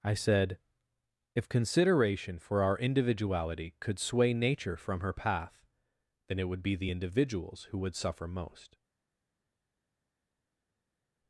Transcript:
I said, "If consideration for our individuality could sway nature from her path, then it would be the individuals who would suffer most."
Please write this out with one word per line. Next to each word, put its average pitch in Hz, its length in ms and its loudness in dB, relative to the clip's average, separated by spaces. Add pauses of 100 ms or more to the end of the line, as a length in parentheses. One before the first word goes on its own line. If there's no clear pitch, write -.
I 104 120 0
said, 98 420 2 (760)
"If 120 120 -2
consideration 120 920 2
for 101 240 0
our 95 120 4
individuality 98 1040 0
could 101 200 -4
sway 120 340 2
nature 120 420 0
from 92 260 -4
her 95 120 -2
path, 90 500 -4 (640)
then 95 120 -2
it 92 100 0
would 92 140 -4
be 98 120 2
the 92 160 -2
individuals 92 720 -2
who - 160 -6
would 95 160 -2
suffer 85 300 -4
most." - 520 -10 (2500)